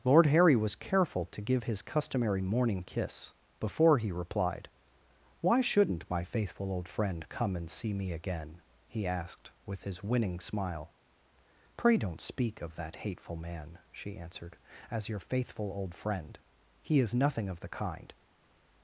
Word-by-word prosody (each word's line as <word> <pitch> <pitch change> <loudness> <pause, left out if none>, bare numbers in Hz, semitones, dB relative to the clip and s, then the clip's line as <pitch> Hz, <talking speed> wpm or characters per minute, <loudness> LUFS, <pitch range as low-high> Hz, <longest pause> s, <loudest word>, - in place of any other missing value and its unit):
Lord 150 +5 +9
Harry 160 0 +8
was 110 -3 +3
careful 180 - +1
to 95 - -7
give 125 +2 +1
his 110 -4 +1
customary 120 -10 +1
morning 105 -1 +1
kiss, - - -4 0.3
before 150 +7 +6
he 110 -3 -2
replied. 85 0 -2 0.7
"Why 210 +9 +5
shouldn't 205 - +3
my 85 -1 -1
faithful 100 -1 -3
old 90 -2 -3
friend 90 -4 -3
come 105 -6 -1
and 85 -2 -5
see 105 +7 +1
me 95 -2 -3
again?" 85 0 -6 0.2
he 110 -3 -4
asked, 90 -1 -4
with 100 -1 -8
his 95 -2 -6
winning 105 -5 0
smile. 90 -4 -4 0.9
"Pray 235 -1 +6
don't 90 - -4
speak 120 -7 -1
of 80 -1 -8
that 80 +3 -8
hateful 90 -3 -7
man," 85 0 -9
she 100 +1 -9
answered, 85 0 -10 0.3
"as 110 -3 -2
your 105 -2 -4
faithful 110 -1 -3
old 95 -3 -5
friend! 95 -5 -5 0.4
He 155 - +3
is 120 -5 +3
nothing 125 -4 +2
of 90 -3 -6
the - - -10
kind. - - -6
100 Hz, 160 wpm, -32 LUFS, 85-120 Hz, 0.9 s, Lord